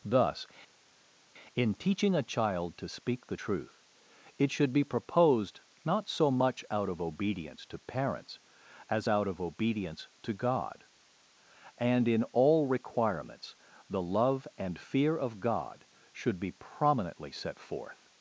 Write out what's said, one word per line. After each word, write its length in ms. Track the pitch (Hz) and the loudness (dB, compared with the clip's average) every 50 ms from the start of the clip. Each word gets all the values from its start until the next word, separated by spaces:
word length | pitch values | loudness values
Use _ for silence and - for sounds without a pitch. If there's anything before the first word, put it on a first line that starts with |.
| - | -2
Thus, 440 | 104 113 131 113 78 69 - - - - - - _ _ _ _ _ _ _ _ _ _ _ _ _ _ - - - _ | 2 4 4 4 4 0 -6 -14 -16 -18 -20 -20 _ _ _ _ _ _ _ _ _ _ _ _ _ _ -20 -20 -8 _
in 200 | 120 123 110 101 | 0 0 0 0
teaching 420 | - - 190 196 - 208 202 185 | 0 0 0 2 2 2 2 2
a 60 | 156 | 2
child 560 | 120 - - 123 113 107 95 87 87 87 82 | 0 -2 -2 0 0 0 0 0 -2 -4 -6
to 100 | - 98 | -8 -10
speak 380 | 87 - - _ 123 120 - - | -10 -10 -6 _ -4 -4 -4 -4
the 120 | - 98 | -8 -8
truth, 500 | - - - 101 82 - - - _ _ _ _ _ _ _ - - - - _ | -6 -2 -2 -2 -2 -2 -8 -18 _ _ _ _ _ _ _ -20 -20 -20 -20 _
it 140 | - 139 139 | 0 0 0
should 220 | - - 147 135 | 2 0 0 2
be 120 | 123 143 139 | 4 0 0
proposed 760 | - - 117 - - - 170 175 156 131 113 104 90 - - - _ _ - _ | 2 -2 -4 -4 0 4 6 6 6 6 4 2 -4 -8 -18 -20 _ _ -8 _
not 220 | 156 180 214 - | -2 -2 -2 -2
so 240 | - - - 165 143 | -6 0 2 4 4
much 320 | 131 127 127 127 127 - - - | 4 4 2 2 0 -4 -8 -4
out 180 | 110 104 101 92 | -2 0 0 0
of 120 | 90 80 | -2 -2
obedience 640 | 87 82 78 80 101 104 101 90 78 73 65 - - | -4 -6 -4 -2 -2 -2 -2 -2 -6 -10 -12 -16 -16
to 120 | - - - | -14 -14 -12
parents, 600 | _ - - 127 139 127 82 - - - - - _ _ - - - - - - - - | _ -6 -4 -2 -2 -2 -2 -4 -8 -14 -20 -20 _ _ -20 -20 -20 -20 -20 -20 -6 -2
as 200 | 107 110 101 | -2 0 2
out 200 | 120 107 104 101 | 2 2 2 2
of 120 | 98 90 80 | 0 -2 -4
obedience 680 | 90 85 78 - 107 113 110 107 95 82 80 - - - _ _ - | -6 -6 -2 -2 -2 0 0 -2 -4 -6 -8 -10 -14 -18 _ _ -8
to 100 | 120 107 | -6 -4
God; 520 | 95 - 123 131 113 67 52 - - - - _ _ _ _ _ _ _ _ _ _ _ - - - - - _ | -2 0 0 0 0 -2 -6 -10 -14 -20 -20 _ _ _ _ _ _ _ _ _ _ _ -20 -20 -20 -20 -20 _
and 300 | - 120 123 123 123 120 | -2 0 2 4 4 4
in 160 | 117 117 110 113 | 4 4 2 2
all 400 | - - 117 131 147 160 160 147 | 2 2 4 6 6 6 4 4
requirements 920 | 127 131 123 - - - 123 117 107 95 78 65 58 58 - - - - _ - - - - - _ | 2 0 -2 -2 -4 0 0 2 2 0 -2 -6 -10 -14 -16 -16 -18 -18 _ -20 -20 -20 -20 -10 _
the 120 | 98 98 | -4 -2
love 460 | 90 87 95 104 120 131 135 131 - - _ | -2 0 2 2 4 2 2 0 -6 -12 _
and 220 | - 98 92 85 - | -6 -6 -6 -6 -8
fear 380 | - - - 135 143 151 160 | -8 -2 0 2 2 2 0
of 220 | 156 131 120 113 98 | 0 -4 -4 -6 -2
God 460 | 92 120 110 87 67 53 50 - - _ _ - - _ | -2 0 0 0 -2 -6 -10 -16 -20 _ _ -20 -20 _
should 280 | _ - - 123 101 87 | _ -4 -2 -2 -2 0
be 120 | 95 90 | -4 -6
prominently 800 | - _ - - - - 151 147 147 123 95 82 - - 76 71 | -6 _ -20 -20 -4 2 2 4 4 2 0 -4 -6 -10 -12 -12
set 280 | - - - 82 73 - | -12 -8 -8 -8 -8 -8
forth. 500 | - - - 69 55 - - _ _ _ _ _ | -10 -8 -8 -8 -8 -10 -16 _ _ _ _ _